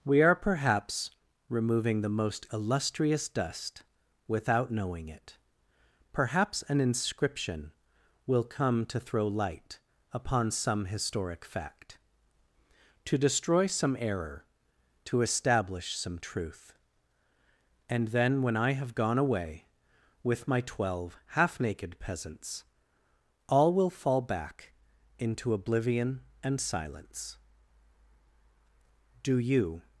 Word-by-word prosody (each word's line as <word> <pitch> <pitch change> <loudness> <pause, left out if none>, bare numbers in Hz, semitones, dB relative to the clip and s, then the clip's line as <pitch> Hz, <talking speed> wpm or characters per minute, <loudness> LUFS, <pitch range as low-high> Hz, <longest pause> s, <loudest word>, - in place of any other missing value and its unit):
We 140 +2 +7
are 175 +2 +9
perhaps 140 - +1 0.4
removing 115 -1 +1
the 105 - -1
most 105 0 -2
illustrious 140 +7 +1
dust 105 -8 -5 0.4
without 115 +3 +1
knowing 90 -7 -4
it. 80 - -18 0.7
Perhaps 175 - +1
an 145 0 +3
inscription 120 - -1 0.5
will 125 -2 +3
come 120 -1 +1
to 120 - -3
throw 110 -2 -1
light 100 -3 -4 0.3
upon 120 -4 0
some 105 -1 0
historic 95 -3 -3
fact, - - -10 1.1
to 150 - +2
destroy 170 +7 +4
some 165 -8 +1
error, 95 -10 -4 0.6
to 125 - +1
establish 110 -6 +2
some 90 -1 -4
truth. 85 -4 -9 1.1
And 120 -1 0
then, 125 +4 +3
when 120 -3 +2
I 125 +5 +3
have 135 -4 -5
gone 115 +2 +2
away 85 - 0 0.6
with 120 -1 -1
my 125 -3 +3
twelve 90 -8 -5 0.2
half 170 +3 +4
naked 100 -7 -3
peasants, 80 -4 -8 0.8
all 145 +5 +7
will 185 0 +3
fall 135 -8 +1
back 90 - -7 0.5
into 115 +1 -1
oblivion 120 +5 0 0.2
and 135 0 -2
silence. 75 - -5 1.8
Do 130 +1 +2
you 120 -10 +1
115 Hz, 110 wpm, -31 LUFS, 100-135 Hz, 1.8 s, are